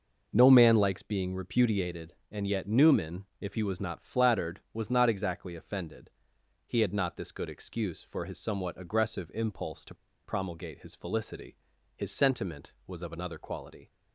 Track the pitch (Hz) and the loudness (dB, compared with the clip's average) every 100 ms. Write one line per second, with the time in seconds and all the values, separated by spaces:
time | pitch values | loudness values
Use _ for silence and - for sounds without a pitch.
0 | _ _ _ 110 131 127 117 113 101 95 | _ _ _ 6 8 10 8 6 4 -2
1 | - 101 92 92 92 123 120 101 90 85 | -4 -2 -2 -4 -2 2 2 2 -2 -6
2 | 82 _ _ 104 101 98 90 113 160 127 | -12 _ _ -6 -2 -2 0 4 6 6
3 | 78 90 - _ 104 113 104 90 90 85 | 0 -8 -12 _ -6 -2 -2 -2 -4 -6
4 | _ 127 123 104 85 90 _ 113 104 123 | _ 2 2 2 -2 -8 _ -8 -2 2
5 | 120 101 98 87 92 85 - 98 82 69 | 2 2 -4 -4 -8 -12 -8 -6 -6 -12
6 | - _ _ _ _ _ _ 117 104 101 | -20 _ _ _ _ _ _ 0 0 0
7 | 90 - 87 - 82 76 - 117 104 80 | -2 -4 -10 -6 -8 -8 -8 -4 -4 -4
8 | - - 98 92 - 98 92 - 90 110 | -8 -6 -6 -6 -4 -2 -4 -6 -4 0
9 | 110 - 85 110 113 - 82 - - - | 0 -2 -6 -4 -4 -4 -8 -8 -14 -18
10 | _ _ - 104 95 82 85 71 85 - | _ _ -6 -4 -4 -6 -10 -10 -16 -12
11 | 87 110 - 76 67 _ _ _ _ _ | -4 -4 -4 -10 -12 _ _ _ _ _
12 | 98 - 135 123 98 73 - _ - 87 | -8 2 2 2 -4 -6 -12 _ -12 -8
13 | 82 80 90 82 - 82 71 73 - _ | -6 -6 -6 -8 -8 -8 -8 -18 -20 _
14 | _ | _